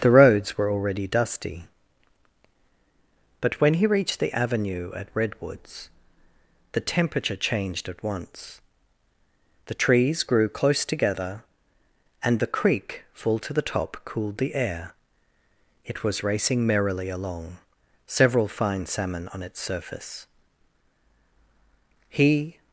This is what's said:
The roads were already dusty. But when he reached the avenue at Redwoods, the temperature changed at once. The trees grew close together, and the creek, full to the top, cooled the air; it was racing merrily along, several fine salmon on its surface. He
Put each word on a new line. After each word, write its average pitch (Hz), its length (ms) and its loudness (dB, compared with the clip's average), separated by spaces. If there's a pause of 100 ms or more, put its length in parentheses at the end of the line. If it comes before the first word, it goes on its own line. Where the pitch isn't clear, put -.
The 123 100 6
roads 120 460 8
were 104 140 0
already 101 340 -2
dusty. 95 600 -4 (1700)
But - 220 -2
when 151 140 6
he 180 100 2
reached 202 340 0
the - 140 -2
avenue 104 640 -2
at - 180 -12
Redwoods, 92 720 -6 (840)
the 113 100 -2
temperature 151 540 -2
changed 98 520 -4
at - 160 -10
once. - 580 -8 (1040)
The - 80 -6
trees 127 480 4
grew 110 260 4
close - 360 0
together, 101 580 -2 (800)
and 120 160 2
the 117 160 -2
creek, - 480 -2 (100)
full 113 260 0
to - 140 -10
the 151 80 0
top, - 420 -4
cooled 107 360 -6
the 147 160 -2
air; 90 400 -4 (920)
it - 180 -8
was 104 200 -2
racing 110 420 0
merrily 98 440 0
along, 90 500 -8 (480)
several 120 400 4
fine 98 400 -2
salmon 90 460 -6
on 98 80 -10
its - 180 -12
surface. - 680 -10 (1800)
He 147 500 2 (140)